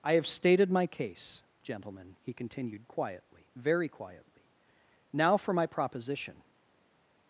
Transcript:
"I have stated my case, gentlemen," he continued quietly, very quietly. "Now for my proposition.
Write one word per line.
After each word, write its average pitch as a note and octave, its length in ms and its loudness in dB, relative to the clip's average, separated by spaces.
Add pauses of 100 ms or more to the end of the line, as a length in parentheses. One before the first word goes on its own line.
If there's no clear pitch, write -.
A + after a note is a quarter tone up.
"I D3+ 100 2
have E3 120 4
stated F3+ 460 4
my F#3 160 4
case, - 560 -8 (180)
gentlemen," F#2+ 600 -12
he B2 120 -10
continued A#2 540 -8
quietly, - 680 -8
very D#3 320 0
quietly. - 640 -16 (640)
"Now E3 240 4
for - 160 -2
my E3+ 140 2
proposition. C3 760 -6 (880)